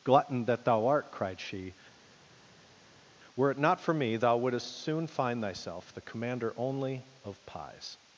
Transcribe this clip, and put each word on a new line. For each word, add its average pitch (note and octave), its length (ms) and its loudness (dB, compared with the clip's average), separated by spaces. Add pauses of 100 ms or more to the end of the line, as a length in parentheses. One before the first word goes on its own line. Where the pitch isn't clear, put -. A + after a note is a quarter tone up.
"Glutton B2+ 420 4
that A#2 200 0
thou A2+ 220 4
art!" C#3 240 2
cried F#2 280 -6
she, F#2 360 -10 (1600)
"were C3+ 160 4
it B2+ 60 -4
not E3 220 4
for E3+ 140 0
me, A#2 240 2
thou A#2+ 200 4
wouldst B2 400 -2
soon D#3+ 300 -2
find A#2+ 340 -2
thyself F2+ 500 -8
the - 100 -12
commander A#2 560 -6
only C3 480 -4 (180)
of G2+ 220 -12
pies. E2 520 -14 (200)